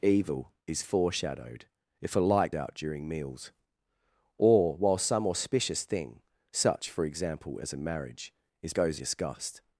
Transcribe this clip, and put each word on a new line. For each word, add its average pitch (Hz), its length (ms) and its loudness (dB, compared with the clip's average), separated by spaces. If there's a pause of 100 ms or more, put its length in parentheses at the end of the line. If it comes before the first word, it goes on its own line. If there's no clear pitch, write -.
Evil 87 500 2 (120)
is 80 160 -4
foreshadowed 71 840 -2 (360)
if - 140 -6
a 104 40 4
light 95 340 4
out 73 200 -4
during 76 320 -6
meals, 73 460 -8 (840)
or 101 360 8
while 95 220 4
some 107 320 0
auspicious - 560 -2
thing, 73 380 -6 (280)
such, - 400 0
for 85 140 -2
example, 78 560 -6
as 67 140 -8
a 69 40 -8
marriage, 73 560 -8 (280)
is 82 100 -8
goes 80 280 0
discussed. - 680 -8 (180)